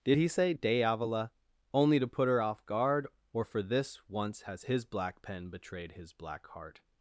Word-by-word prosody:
Did 135 +2 +5
he 165 +3 +4
say 180 +1 +2
De 120 -6 +2
Avila 115 0 0 0.4
only 145 +2 +6
to 130 - 0
put 130 +1 +1
her 125 -1 +4
off 110 -1 -3
guard, 140 +6 +1 0.3
or 115 0 -1
for 105 +1 -3
this 130 +7 -2
once 105 +1 -5
has 95 -2 -11
his 125 -2 -1
black 95 -4 -6
pen 90 -3 -10
betrayed 90 -1 -12
his 90 -2 -17
black 75 -3 -12
heart? - - -15
115 Hz, 195 wpm, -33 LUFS, 95-130 Hz, 0.4 s, only